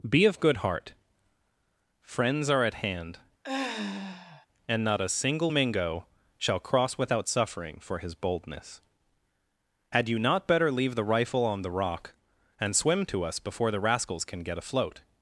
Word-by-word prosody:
"Be 145 - +7
of 210 -5 +5
good 155 -5 +5
heart - - -3 1.1
friends 140 +4 0
are 135 -4 +5
at 110 - -1
hand, 90 -5 -5 1.5
and 115 -1 +1
not 105 -2 +1
a 95 - -1
single 155 - +1
Mingo 115 - +1 0.3
shall - - +1
cross 130 0 +1
without - - 0
suffering - - -1
for - - -6
his 85 -2 -9
boldness. 85 +2 -6 1.1
Had 120 -1 +3
you 115 -1 0
not 190 +12 +2
better 165 -2 +5
leave 130 -1 0
the 110 -3 -1
rifle 115 +3 +2
on 100 -4 -1
the 90 - -5
rock, 90 -2 -4 0.5
and 100 0 -1
swim 180 +5 +4
to 95 -3 -2
us 80 - -3
before 115 -2 -2
the 105 - -2
rascals 110 -6 0
can 90 -3 -10
get 85 -1 -6
afloat?" - - -3
115 Hz, 160 wpm, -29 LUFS, 95-135 Hz, 1.5 s, Be